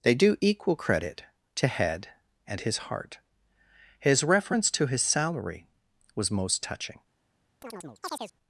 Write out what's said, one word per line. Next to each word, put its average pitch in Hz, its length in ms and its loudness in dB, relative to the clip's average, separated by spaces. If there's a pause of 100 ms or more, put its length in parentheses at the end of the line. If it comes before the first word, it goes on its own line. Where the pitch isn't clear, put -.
They 120 120 6
do 196 240 4
equal 202 360 2
credit 87 480 -2 (320)
to 139 120 2
head 87 400 -2 (400)
and 101 140 -6
his 110 160 -4
heart. - 420 -10 (800)
His 139 240 4
reference 202 480 2
to 151 140 2
his 123 160 -2
salary 135 680 -2 (480)
was 107 160 -2
most 95 320 -2
touching. - 360 -10 (1500)